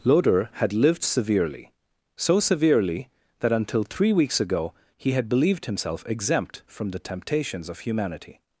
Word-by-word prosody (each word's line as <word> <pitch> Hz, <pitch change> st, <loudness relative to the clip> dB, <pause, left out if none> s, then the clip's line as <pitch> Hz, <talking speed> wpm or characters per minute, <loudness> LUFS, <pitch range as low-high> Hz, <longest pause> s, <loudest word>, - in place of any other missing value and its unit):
Loder 100 Hz, +5 st, +4 dB
had 110 Hz, -3 st, -1 dB
lived 150 Hz, +10 st, +3 dB
severely 105 Hz, -, 0 dB, 0.5 s
so 175 Hz, +4 st, +4 dB
severely 155 Hz, -, +2 dB, 0.3 s
that 120 Hz, -, +1 dB
until 110 Hz, 0 st, +1 dB
three 195 Hz, -, +1 dB
weeks 160 Hz, -9 st, +3 dB
ago -, -, -2 dB, 0.2 s
he 135 Hz, -, -2 dB
had 130 Hz, -3 st, 0 dB
believed 155 Hz, -, +2 dB
himself 95 Hz, -6 st, -4 dB
exempt 110 Hz, -2 st, -2 dB
from 105 Hz, -3 st, -7 dB
the 95 Hz, -, -7 dB
temptations 95 Hz, -, -4 dB
of 85 Hz, -1 st, -10 dB
humanity. 105 Hz, -9 st, -5 dB
110 Hz, 145 wpm, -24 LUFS, 100-150 Hz, 0.5 s, Loder